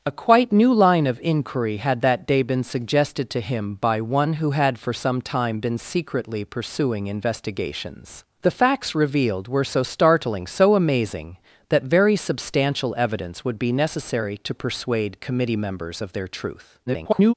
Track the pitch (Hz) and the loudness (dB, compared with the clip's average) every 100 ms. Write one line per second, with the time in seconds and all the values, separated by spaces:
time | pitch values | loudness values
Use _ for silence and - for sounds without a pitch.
0 | - - - 233 247 208 247 226 185 175 | -6 -4 4 6 6 6 6 6 6 6
1 | 139 117 165 156 135 131 113 104 135 123 | 2 0 0 0 0 -2 -2 -2 -2 2
2 | 131 123 - 139 123 127 123 131 117 143 | 2 0 2 0 2 -2 -2 -6 0 0
3 | 143 - 131 127 107 120 101 101 117 110 | 0 -4 -4 -6 -4 -4 -4 -2 0 0
4 | 113 135 147 156 151 143 139 120 - 117 | 0 0 0 -2 -2 2 0 0 -6 -2
5 | 135 127 - 131 120 110 117 117 - 180 | -2 -2 -2 -2 -2 -2 -4 -4 -4 -4
6 | 156 131 110 110 104 123 107 - 139 107 | -2 -6 -4 -8 -6 -8 -6 -2 -2 -2
7 | 101 104 117 113 - 98 82 73 87 - | -4 -4 -4 -4 -6 -6 -6 -6 -12 -14
8 | - - _ _ 185 - 254 269 - 156 | -20 -20 _ _ -2 2 0 2 -4 0
9 | 147 143 123 95 101 135 135 139 127 - | 0 2 0 -2 -2 -2 0 -2 -2 2
10 | 165 160 123 101 90 - 196 208 160 131 | 4 4 0 -6 -8 4 4 6 4 2
11 | 107 90 78 90 _ _ _ 151 131 175 | 0 -4 -10 -18 _ _ _ 0 4 4
12 | 208 208 - 135 - 147 139 139 127 117 | 4 2 -2 -6 -2 0 0 0 -4 -2
13 | 120 104 90 87 127 104 120 127 160 156 | -2 -2 -6 -6 -6 -2 -2 0 0 -2
14 | - 120 104 104 - 135 127 - - 113 | -4 -4 -4 -8 -8 -6 -6 -6 -2 0
15 | 104 95 - 123 120 110 104 92 85 85 | -2 -6 -6 -2 0 -2 -4 -6 -10 -8
16 | 101 104 92 - 95 - - _ 120 135 | -8 -6 -8 -8 -8 -10 -20 _ -6 -6
17 | 160 214 214 | -2 4 4